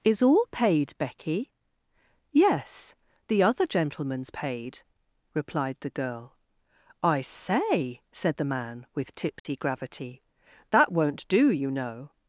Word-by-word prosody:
"Is 220 +1 +4
all 320 - +7
paid, 170 -12 +2
Becky?" 155 - -4 0.8
"Yes, 330 +7 +3 0.3
the 210 -3 +4
other 255 - +3
gentleman's 145 - -2
paid," 125 -3 -7 0.5
replied 145 -3 -3
the 140 - -6
girl. 125 -3 -7 0.6
"I - - +3
say!" 130 - +1
said 165 -6 0
the 150 - -2
man, 125 -2 -5
with 140 -3 -5
tipsy 150 -3 -4
gravity; 130 -1 -6 0.5
"that - - +7
won't 155 -4 0
do, 260 +9 +6
you 135 - -1
know." 130 +1 -6
145 Hz, 120 wpm, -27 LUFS, 130-190 Hz, 0.8 s, all